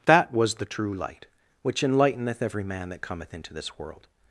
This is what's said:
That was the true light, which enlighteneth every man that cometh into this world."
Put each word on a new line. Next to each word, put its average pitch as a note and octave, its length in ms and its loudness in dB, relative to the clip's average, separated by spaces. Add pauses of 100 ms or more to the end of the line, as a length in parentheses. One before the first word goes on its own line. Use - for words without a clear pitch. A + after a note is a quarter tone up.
That D#3+ 280 6
was A2+ 220 2
the G#2 100 -6
true G#2 300 -4
light, - 320 -8 (340)
which - 220 -2
enlighteneth C3 580 2
every G#2 220 -2
man F#2 260 -6
that F2 120 -10
cometh E2+ 340 -10
into D#2+ 180 -12
this D#2 240 -10
world." D2+ 300 -14 (220)